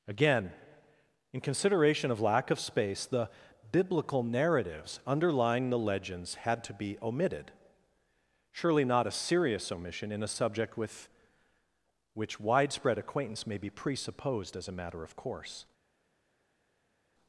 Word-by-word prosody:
Again, 115 -3 +4 0.8
in 130 - -6
consideration 150 -2 +4
of 115 -2 -1
lack - - +3
of - - +2
space 100 -1 -1
the 120 -5 -1 0.4
Biblical 160 -8 +2
narratives 140 +8 +1
underlying 130 -4 +3
the 120 - +2
legends 95 -5 -3
had 115 0 -2
to - - -9
be 100 0 -6
omitted, 115 +2 -2 1.0
surely 155 -4 +3
not 120 -2 +4
a 105 - -3
serious 140 - +1
omission 90 +3 -7
in 105 +1 -4
a - - -2
subject 110 +1 -1
with 115 0 -7 1.1
which 110 -1 -5
widespread 135 +1 +3
acquaintance 110 0 -4
may 100 -3 -5
be 100 0 -7
presupposed 130 - -4
as 95 +1 -8
a 95 - -8
matter 85 -2 -8
of - - -15
course. - - -9
115 Hz, 130 wpm, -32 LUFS, 105-140 Hz, 1.1 s, Again